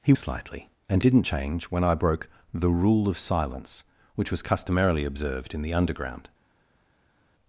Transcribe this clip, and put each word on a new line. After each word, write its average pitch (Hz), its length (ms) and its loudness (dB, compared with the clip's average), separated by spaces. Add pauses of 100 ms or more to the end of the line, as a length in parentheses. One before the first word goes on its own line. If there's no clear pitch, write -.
He 139 100 6
slightly - 560 -4 (200)
and 95 140 2
didn't 123 260 6
change 73 420 -4
when 90 180 -2
I 87 120 4
broke 80 340 0 (240)
the 87 180 0
rule 101 380 2
of 90 80 -2
silence 69 680 -4 (320)
which 104 140 -2
was 87 120 -2
customarily 90 640 0
observed 69 500 -6
in 76 80 -6
the 80 100 -6
Underground. 78 560 -2 (1200)